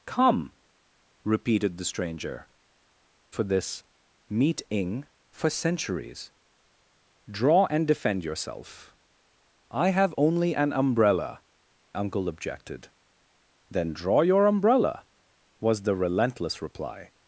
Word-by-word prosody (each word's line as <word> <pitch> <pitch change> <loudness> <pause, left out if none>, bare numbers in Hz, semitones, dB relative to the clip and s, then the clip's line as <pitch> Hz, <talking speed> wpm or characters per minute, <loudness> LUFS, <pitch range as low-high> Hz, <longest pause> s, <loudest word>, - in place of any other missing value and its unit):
"Come," 255 -2 +2 0.7
repeated 105 -3 0
the 90 - -7
stranger; 85 -3 -5 0.8
"for 110 - -2
this 95 -2 -2 0.4
meet 135 +10 +1
ing 105 +7 -3 0.2
for 160 - -1
centuries. 155 - -4 1.0
Draw 145 - +5
and 155 +1 0
defend 105 - 0
yourself!" 80 -1 -9 0.7
I 180 +6 +2
have 190 -2 +3
only 170 +3 +3
an 145 0 +1
umbrella," 120 -6 +2 0.5
uncle 100 -2 -3
objected. 85 -1 -9 0.8
"Then 80 -1 -2
draw 85 - +2
your 190 +4 +6
umbrella!" 210 +4 +3 0.6
was 110 -2 +1
the 100 -1 +1
relentless 95 +7 -1
reply. - - -10
115 Hz, 100 wpm, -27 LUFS, -, 1.0 s, your